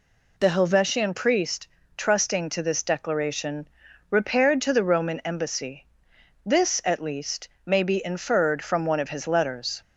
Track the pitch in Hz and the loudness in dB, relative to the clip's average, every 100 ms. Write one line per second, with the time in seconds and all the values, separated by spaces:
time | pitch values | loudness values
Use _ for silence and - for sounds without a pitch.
0 | _ _ _ _ 190 175 180 190 196 247 | _ _ _ _ 2 4 4 4 4 0
1 | 202 180 233 240 160 - - _ _ - | -2 0 2 2 0 -6 -12 _ _ -4
2 | - 208 - 190 160 - 165 156 - 156 | 2 2 2 -2 -2 -4 -2 -2 0 -2
3 | 170 151 147 147 147 151 147 _ - - | 0 -2 -2 -4 -6 -6 -10 _ -20 -20
4 | _ 208 208 247 262 294 269 247 185 170 | _ 0 2 2 4 2 2 2 4 2
5 | 165 165 170 170 - - 131 135 _ _ | 2 -4 -6 -4 -4 -6 -8 -14 _ _
6 | _ _ _ _ 202 311 359 - - 175 | _ _ _ _ 0 2 2 0 -2 -2
7 | 156 143 147 - - _ - 190 185 190 | -4 -6 -8 -10 -12 _ 0 0 2 0
8 | 175 175 - 220 156 151 - 175 160 156 | -2 -8 0 2 2 0 -2 -2 0 0
9 | 139 147 160 170 143 123 120 - _ | -2 -6 0 0 0 -4 -8 -10 _